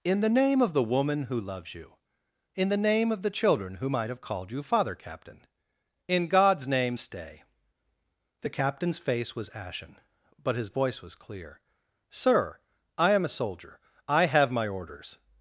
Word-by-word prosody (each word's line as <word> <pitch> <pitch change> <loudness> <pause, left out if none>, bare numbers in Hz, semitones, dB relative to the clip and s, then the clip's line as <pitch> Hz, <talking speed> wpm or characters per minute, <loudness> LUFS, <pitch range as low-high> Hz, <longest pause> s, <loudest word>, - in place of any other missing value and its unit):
In 190 +3 +1
the 220 - +3
name 265 +2 +4
of 225 - 0
the 145 - +3
woman 140 +4 0
who 125 -1 -3
loves 95 -4 -10
you - - -17 0.6
in 190 0 0
the 205 - +1
name 215 +2 +2
of 215 -4 -3
the 210 - 0
children 100 - +1
who 135 +7 -5
might 115 -4 -2
have 125 0 -8
called 95 -3 -7
you 135 +5 -6
father 230 +10 +1
Captain - - -17 0.6
in 180 -2 +1
God's 190 -7 +5
name 125 -2 +1
stay!" 120 - -8 1.0
The - - -5
Captain's 140 +5 -2
face 120 -6 -3
was - - -6
ashen, - - -10 0.4
but - - -2
his 115 -4 -4
voice 130 0 -2
was - - -13
clear. - - -15 0.5
"Sir, - - +2 0.4
I 175 +5 +6
am 200 -4 +3
a - - -1
soldier 90 -3 -6 0.3
I 155 +5 +5
have 145 -5 +5
my 115 -3 -1
orders!" 95 -4 -10
140 Hz, 175 wpm, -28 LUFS, 120-190 Hz, 1.0 s, I